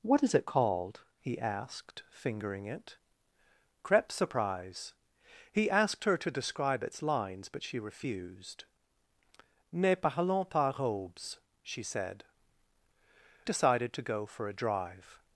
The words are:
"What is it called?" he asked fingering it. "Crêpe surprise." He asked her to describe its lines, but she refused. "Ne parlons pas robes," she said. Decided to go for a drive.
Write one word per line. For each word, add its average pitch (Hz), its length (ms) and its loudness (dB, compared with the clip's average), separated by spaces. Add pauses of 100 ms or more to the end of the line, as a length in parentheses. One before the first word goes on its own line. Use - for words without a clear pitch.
"What 254 220 6
is 247 100 2
it - 140 4
called?" 98 560 2 (180)
he 120 200 -4
asked - 720 -6
fingering 104 560 -6
it. - 320 -10 (840)
"Crêpe - 280 4
surprise." 95 840 -2 (580)
He 214 180 2
asked 202 340 2
her 196 140 4
to 160 140 -2
describe 135 520 -2
its - 180 -8
lines, 101 480 -2
but - 140 -10
she 123 160 -6
refused. 98 840 -8 (1040)
"Ne 180 240 4
parlons 185 540 0
pas 139 280 2
robes," 101 600 -4 (240)
she - 220 -10
said. 98 400 -6 (1200)
Decided 120 500 2
to - 80 -6
go 107 240 -4
for 104 220 -8
a 104 60 -4
drive. 95 680 -4 (160)